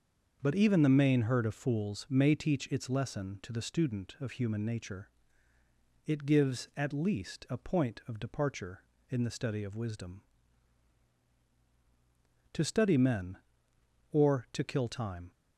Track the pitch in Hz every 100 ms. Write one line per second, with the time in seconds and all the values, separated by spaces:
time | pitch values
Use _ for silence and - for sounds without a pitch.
0 | _ _ _ _ 139 190 214 190 143 135
1 | 139 127 110 127 110 - 131 113 104 101
2 | - 131 139 151 156 139 - 131 - 131
3 | 135 107 95 101 - 113 - - 156 104
4 | 92 - 127 - 117 107 107 117 - 95
5 | 104 _ _ _ _ _ _ _ _ _
6 | - 151 143 151 135 123 - - 143 143
7 | 180 143 90 - - 123 - 185 127 -
8 | - 107 117 - 143 - 90 92 _ _
9 | _ 123 120 - 117 107 101 107 117 107
10 | 90 98 _ _ _ _ _ _ _ _
11 | _ _ _ _ _ _ _ _ _ _
12 | _ _ _ _ _ - 156 - 214 143
13 | 131 110 90 92 _ _ _ _ _ _
14 | _ 151 147 139 - - - 143 120 -
15 | 110 87 87 _ _